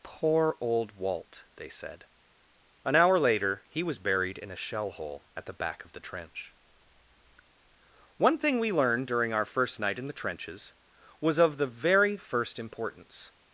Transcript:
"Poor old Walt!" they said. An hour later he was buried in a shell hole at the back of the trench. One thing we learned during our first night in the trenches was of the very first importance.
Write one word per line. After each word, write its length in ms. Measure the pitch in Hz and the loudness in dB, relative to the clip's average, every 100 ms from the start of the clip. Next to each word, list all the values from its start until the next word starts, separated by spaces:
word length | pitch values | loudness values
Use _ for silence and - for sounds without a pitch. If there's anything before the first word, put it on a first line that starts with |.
"Poor 540 | - - 160 160 156 - | -18 -2 2 4 2 0
old 340 | 120 117 110 | 0 0 0
Walt!" 520 | 104 95 87 - - - - | -4 -2 -2 -6 -20 -20 -16
they 120 | 78 | -14
said. 380 | - 78 78 - _ _ _ _ _ _ _ | -12 -12 -14 -20 _ _ _ _ _ _ _
An 140 | 135 151 | 2 4
hour 240 | 180 185 | 6 6
later 440 | 131 107 98 98 _ | 4 4 2 -2 _
he 160 | 151 | -6
was 140 | 175 110 | -4 -2
buried 400 | 95 95 92 95 | 0 2 0 -6
in 120 | 101 | -10
a 60 | 92 | -10
shell 360 | - 110 104 | -6 -4 -6
hole 340 | 87 78 71 _ - | -6 -8 -8 _ -12
at 80 | |
the 100 | - | -12
back 300 | 92 85 78 | -6 -6 -6
of 80 | - | -14
the 80 | 90 | -14
trench. 540 | - 92 82 - - _ _ _ _ _ _ _ _ - _ _ _ _ _ _ - _ | -12 -12 -12 -14 -16 _ _ _ _ _ _ _ _ -20 _ _ _ _ _ _ -20 _
One 220 | 208 311 | 4 4
thing 220 | 302 247 | 0 2
we 120 | 226 | 2
learned 360 | 175 127 117 131 | 4 4 2 0
during 260 | 120 117 | 0 2
our 120 | 110 104 | 0 0
first 340 | - 127 - | 0 -2 0
night 180 | 101 101 | -4 -2
in 80 | 135 | -8
the 60 | |
trenches 640 | - 101 87 - 92 - _ _ _ - - | -6 -6 -6 -10 -12 -16 _ _ _ -20 -2
was 180 | 156 156 | 0 4
of 200 | 165 143 | 4 4
the 80 | 139 | -4
very 500 | 117 156 196 202 208 | 0 2 4 4 -2
first 420 | - 120 117 - | -2 -2 -2 -8
importance. 760 | 113 - 113 - 85 - - _ _ | -10 -6 -8 -8 -18 -16 -16 _ _